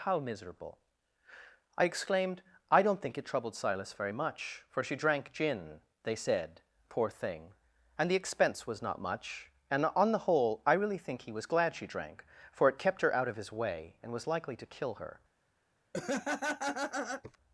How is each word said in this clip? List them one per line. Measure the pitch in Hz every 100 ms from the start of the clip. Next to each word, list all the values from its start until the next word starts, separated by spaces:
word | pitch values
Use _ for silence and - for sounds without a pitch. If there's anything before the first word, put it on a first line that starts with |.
'How | - 180
miserable!' | 131 101 90 82 80 - _ _ _ _ - - - - _ -
I |
exclaimed. | 175 - - 190 190 180 - _ _
'I | 165
don't | 208 196
think | - 139
it |
troubled | - 135 117
Silas | - 110 95 98
very | - 101
much, | 110 156 - - - -
for | -
she | 127
drank | 143 156 143 -
gin, | - 156 113 78 - _ _
they | -
said, | 113 - 101 80 85 _ _ _
poor | - 110
thing, | - 120 80 82 - _ _ _ -
and | 170
the |
expense | 185 180 - 160 -
was | - 107
not | 110 -
much; | 92 107 - - - _ _
and, | 139
on | 156 - 208
the | 220
whole, | - 160 117 110
I | -
really | 175 208 190
think | - 127
he | -
was | 110
glad | - 165 170
she | -
drank, | 98 92 78 80 - - -
for | - 135
it | 131
kept | 190 185
her | 160
out | 123 123
of |
his | 110 98
way, | 110 113 85 82 _
and | 113
was | 117
likely | 156 165 160
to | 117
kill | - - 135 104
her. | 78 - _ _ _ _ _ _ _ - 196 269 - 285 294 294 277 269 277 269 226 269 - _ _